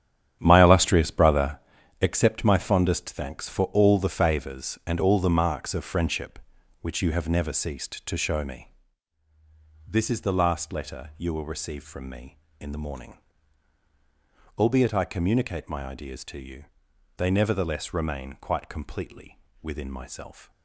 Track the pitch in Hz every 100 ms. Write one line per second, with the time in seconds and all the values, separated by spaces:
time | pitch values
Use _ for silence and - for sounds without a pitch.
0 | _ _ _ _ 82 90 90 92 - 90
1 | 80 - 80 73 69 71 _ _ _ _
2 | 95 - 117 - 107 95 - 95 92 87
3 | - - 71 73 - - 95 104 101 101
4 | 87 - 82 78 67 67 - - - 85
5 | 92 101 90 85 85 73 - 90 - 90
6 | 80 - - - - _ _ _ - -
7 | 87 82 80 85 78 71 85 69 - -
8 | - 85 - 78 71 65 - _ _ _
9 | _ _ _ _ _ _ _ - - 98
10 | - 117 101 92 87 82 - 82 73 69
11 | 73 - 85 78 73 80 - 73 71 69
12 | 67 64 65 _ _ _ 73 73 76 67
13 | 58 - _ _ _ _ _ _ _ _
14 | _ _ _ _ _ - 113 131 120 104
15 | 87 90 87 120 120 87 - 73 67 67
16 | 71 64 - 71 65 65 73 _ _ _
17 | _ - 90 98 107 95 82 76 - 87
18 | 80 69 67 - - 82 - - 73 -
19 | 87 - - _ _ _ 80 73 67 65
20 | 64 - - - - _